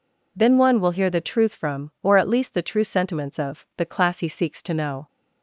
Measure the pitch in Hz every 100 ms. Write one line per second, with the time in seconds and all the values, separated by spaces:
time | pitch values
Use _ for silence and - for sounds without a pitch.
0 | _ _ _ 185 233 254 262 240 180 175
1 | 185 175 - 226 220 - 151 139 147 _
2 | 196 202 165 240 254 180 - 214 214 190
3 | 180 156 143 - 143 139 _ - 165 -
4 | 180 180 160 - 160 - - 156 151 135
5 | 147 _ _ _